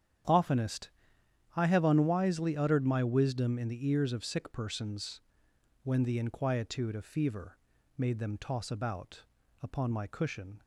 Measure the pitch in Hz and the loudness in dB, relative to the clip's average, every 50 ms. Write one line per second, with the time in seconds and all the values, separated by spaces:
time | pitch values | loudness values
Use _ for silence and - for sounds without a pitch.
0 | _ _ _ _ _ - 160 180 170 - 143 120 113 104 - - - - _ _ | _ _ _ _ _ 4 4 4 4 4 0 0 0 -2 -6 -10 -14 -16 _ _
1 | _ _ _ _ _ _ _ _ _ _ - 170 170 165 185 185 160 156 151 151 | _ _ _ _ _ _ _ _ _ _ -2 0 2 4 4 4 6 6 6 6
2 | 151 160 170 180 190 190 175 160 165 165 151 147 147 147 156 147 131 131 131 127 | 6 4 2 2 2 0 0 0 -2 -2 0 0 2 2 4 4 4 2 2 2
3 | 127 120 120 131 139 135 127 123 123 120 120 120 120 113 120 120 135 139 143 147 | 0 2 4 4 4 4 2 0 0 0 0 -2 -2 -4 -4 -2 0 0 2 2
4 | 143 127 123 110 - - - 170 - - - - 110 104 - - 113 107 104 101 | 2 0 -2 -4 -6 -6 -6 -6 -6 -6 -8 -6 -6 -6 -6 -6 -6 -6 -6 -6
5 | - - - - _ _ _ _ _ _ _ _ _ _ _ _ _ 135 131 131 | -8 -12 -12 -16 _ _ _ _ _ _ _ _ _ _ _ _ _ 0 2 2
6 | 127 120 120 117 117 117 - - 139 131 127 120 113 - - 139 123 110 107 107 | 2 2 0 -2 -2 -4 -4 -2 -2 0 0 0 -2 -4 -4 -4 -2 -2 -4 -6
7 | 101 - - 160 151 139 107 101 87 92 - _ _ _ _ _ _ _ _ - | -8 -6 -2 -2 0 0 -2 -4 -12 -14 -18 _ _ _ _ _ _ _ _ -2
8 | 131 123 120 110 113 107 104 101 - - 135 120 - - 123 104 123 117 101 87 | 0 0 0 -2 -2 -4 -4 -6 -4 -4 -4 -4 -4 -4 -6 -4 -4 -4 -4 -6
9 | - _ - - - _ _ _ _ _ _ _ - 120 - 143 131 120 117 110 | -10 _ -18 -20 -20 _ _ _ _ _ _ _ -12 -8 -4 -2 -2 0 -2 -2
10 | 104 101 - - 165 147 - - 95 95 104 107 _ | -4 -8 -4 -4 -4 -4 -4 -10 -12 -14 -16 -16 _